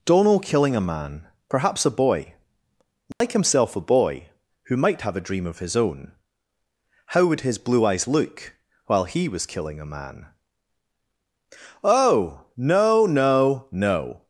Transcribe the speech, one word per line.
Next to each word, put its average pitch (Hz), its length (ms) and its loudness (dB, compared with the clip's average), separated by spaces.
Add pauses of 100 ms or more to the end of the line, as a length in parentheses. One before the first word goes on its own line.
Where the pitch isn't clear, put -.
Donal 202 360 4
killing 143 360 0
a 107 60 0
man 78 460 -8 (200)
perhaps 190 380 -2
a 139 60 2
boy 107 420 -2 (720)
like - 260 -6
himself 139 420 0
a 98 60 -4
boy 85 480 0 (380)
who 123 100 -2
might 165 240 0
have 95 160 -6
a 92 40 -4
dream 92 240 -6
of 85 140 -10
his 87 180 -6
own! 78 360 -2 (960)
How 180 180 2
would 160 140 -2
his 123 180 -4
blue 123 260 0
eyes 95 220 0
look - 480 -4 (320)
while 95 200 2
he 175 220 -4
was 90 180 -6
killing 78 340 -10
a 76 60 -12
man? 71 400 -14 (1600)
Oh! 175 600 2 (140)
No! 208 500 2
No! 135 640 2
No! 87 600 -2